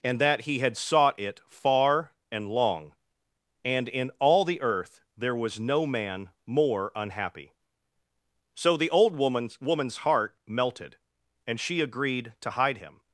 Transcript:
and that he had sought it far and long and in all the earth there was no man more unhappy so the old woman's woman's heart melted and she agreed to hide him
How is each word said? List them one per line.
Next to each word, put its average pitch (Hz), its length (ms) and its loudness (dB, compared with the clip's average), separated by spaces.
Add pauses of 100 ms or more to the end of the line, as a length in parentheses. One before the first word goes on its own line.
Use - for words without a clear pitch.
and 123 160 -2
that 143 220 4
he 143 180 -4
had 123 180 0
sought 147 420 4
it 101 280 -6
far 139 640 2 (200)
and 107 180 -6
long 98 440 0 (680)
and 127 240 -2
in 127 220 -4 (100)
all 165 240 4
the 175 160 -2
earth 107 420 -4 (140)
there 120 200 -2
was 113 240 -4
no 139 260 0
man 98 440 -6 (180)
more 117 480 0
unhappy 95 580 -8 (1000)
so 170 220 2
the 160 120 0
old 190 260 4
woman's 127 460 -2
woman's 139 360 -2
heart 120 400 0 (100)
melted 120 480 -4 (500)
and 117 140 -6
she 170 220 -4
agreed 127 600 -4
to 113 100 -6
hide 131 260 0
him 82 260 -18 (120)